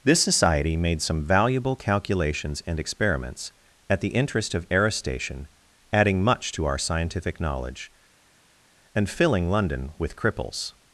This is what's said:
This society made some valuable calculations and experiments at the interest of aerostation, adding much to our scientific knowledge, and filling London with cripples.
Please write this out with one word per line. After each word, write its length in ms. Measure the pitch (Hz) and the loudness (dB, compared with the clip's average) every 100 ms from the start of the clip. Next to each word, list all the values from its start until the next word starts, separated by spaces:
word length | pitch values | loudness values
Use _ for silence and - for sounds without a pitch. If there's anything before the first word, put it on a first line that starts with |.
This 180 | 131 170 | 4 4
society 540 | - - 92 76 78 | 4 4 4 4 2
made 260 | 80 85 82 | 2 0 0
some 220 | - 80 | -2 -2
valuable 520 | 76 95 117 131 127 | 2 4 4 0 -2
calculations 880 | 135 - 101 - 95 76 73 76 73 | -4 0 0 0 0 0 -2 -6 -8
and 140 | - 80 | -4 -4
experiments 720 | 76 - 104 71 62 - - _ _ _ - | -4 -2 0 0 -4 -10 -14 _ _ _ -2
at 140 | 98 | 0
the 80 | 101 | 0
interest 460 | 113 139 113 - | 0 0 -2 -2
of 120 | 87 87 | -6 0
aerostation, 760 | 92 107 - - 64 - 67 73 _ _ _ _ | 2 2 0 -6 -6 -6 -10 -12 _ _ _ _
adding 300 | 104 104 95 | 4 4 4
much 300 | 104 123 - | 2 2 -2
to 120 | - | -2
our 140 | 76 67 | -2 -2
scientific 640 | - 82 82 85 87 - | -2 -2 -2 -4 -6 -4
knowledge, 520 | 80 67 64 65 - _ _ _ _ _ _ _ _ _ _ | -4 -2 -6 -10 -16 _ _ _ _ _ _ _ _ _ _
and 160 | 113 101 | -2 -2
filling 400 | - 170 98 87 | 2 2 4 2
London 420 | 104 92 65 67 - | 0 0 -4 -8 -6
with 180 | 80 - | -6 -2
cripples. 580 | 113 - - - - _ _ | -2 -2 -8 -8 -12 _ _